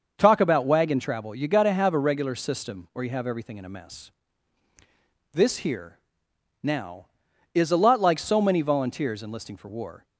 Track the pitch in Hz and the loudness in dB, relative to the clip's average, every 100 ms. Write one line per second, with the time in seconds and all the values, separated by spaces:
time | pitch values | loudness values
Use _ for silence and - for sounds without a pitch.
0 | _ - 202 208 180 156 131 156 160 135 | _ 6 6 6 4 2 4 2 2 0
1 | - 117 107 110 147 208 208 190 196 156 | -2 -6 -6 -8 0 2 2 2 2 2
2 | 143 143 135 123 - 135 - 95 85 - | 0 0 -4 -4 -6 -6 -8 -12 -12 -10
3 | 123 131 123 117 110 104 92 95 85 - | -6 -6 -6 -8 -10 -14 -12 -14 -16 -20
4 | - _ _ _ _ _ _ _ _ _ | -20 _ _ _ _ _ _ _ _ _
5 | _ _ _ 147 240 - 165 107 85 _ | _ _ _ 0 2 2 -6 -6 -10 _
6 | _ _ _ _ _ _ 143 147 92 90 | _ _ _ _ _ _ -4 -4 -8 -16
7 | _ _ _ _ _ 170 160 170 214 254 | _ _ _ _ _ 0 2 4 4 6
8 | 185 160 - 214 202 180 147 143 127 - | 4 2 0 2 2 2 0 0 -2 -4
9 | 139 104 107 113 - 101 101 113 95 85 | -6 -6 -10 -12 -12 -14 -12 -10 -12 -14
10 | _ | _